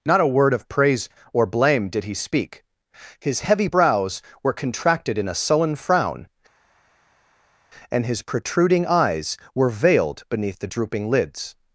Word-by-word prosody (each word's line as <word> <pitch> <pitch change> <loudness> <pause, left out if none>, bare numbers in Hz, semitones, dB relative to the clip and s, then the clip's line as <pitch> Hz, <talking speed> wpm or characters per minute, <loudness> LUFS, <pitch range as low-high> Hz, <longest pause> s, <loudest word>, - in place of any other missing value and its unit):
Not 195 - +5
a - - +4
word 140 0 +4
of 120 - -3
praise 140 -5 +2 0.2
or 120 -1 +3
blame 120 -2 +2
did 105 +1 -4
he 105 - -7
speak. 95 -1 -4 0.6
His 135 -5 -2
heavy 210 0 +2
brows 105 - +2 0.2
were - - +1
contracted 130 -1 -1
in 100 -2 -2
a 90 - -5
sullen 155 - +1
frown, 180 +5 -1 1.6
and 120 -1 0
his 115 -3 -3
protruding 175 +10 +1
eyes 160 - +1 0.2
were 130 0 +3
veiled 110 -3 +2
beneath 100 -4 -4
the 100 - -7
drooping 110 +1 -5
lids. 85 - -2
125 Hz, 150 wpm, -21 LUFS, 105-155 Hz, 1.6 s, Not